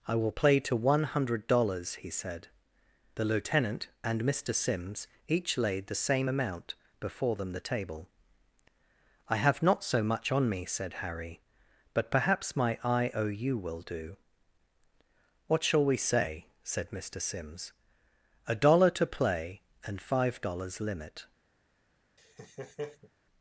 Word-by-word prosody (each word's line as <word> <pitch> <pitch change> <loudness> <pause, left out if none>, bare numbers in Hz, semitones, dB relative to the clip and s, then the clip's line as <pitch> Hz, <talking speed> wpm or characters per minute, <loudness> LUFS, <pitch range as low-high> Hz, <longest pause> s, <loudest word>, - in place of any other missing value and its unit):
"I 115 - 0
will 110 -1 +1
play 140 +5 +6
to 125 - -1
one 140 +6 +4
hundred 130 -7 -1
dollars," 100 -8 +2
he - - -11
said. - - -6 0.7
The 110 - -1
lieutenant 110 +2 +1
and 115 -1 -1
Mister 140 -2 0
Sims 95 -1 -1 0.2
each 170 0 +1
laid 100 -5 -1
the 105 - -5
same 130 +4 +2
amount 130 -10 -3 0.3
before 120 -4 -2
them 100 -2 -6
the 90 0 -6
table. 80 -5 -5 1.2
"I - - +1
have 145 -1 +4
not 195 +4 +4
so 125 - +1
much 115 +3 -1
on 135 -2 +3
me," 95 -4 -3
said - - -4
Harry, 85 0 -7 0.5
"but - - -1
perhaps - - +2
my 115 -3 +1
I 120 0 +2
O 110 -1 -1
U 120 +6 -2
will 85 -5 -7
do." 80 -2 -9 1.3
"What 160 0 +2
shall 150 -3 +5
we 135 -2 +3
say," 85 -13 0 0.2
said - - -4
Mister - - -8
Sims, 75 +4 -6 0.7
"a 115 - 0
dollar 165 - +8
to 170 -1 +1
play 95 - -2 0.2
and 100 -3 -7
five 125 0 0
dollars 95 +1 -5
limit?" 100 -8 -7
115 Hz, 140 wpm, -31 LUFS, 95-135 Hz, 1.3 s, dollar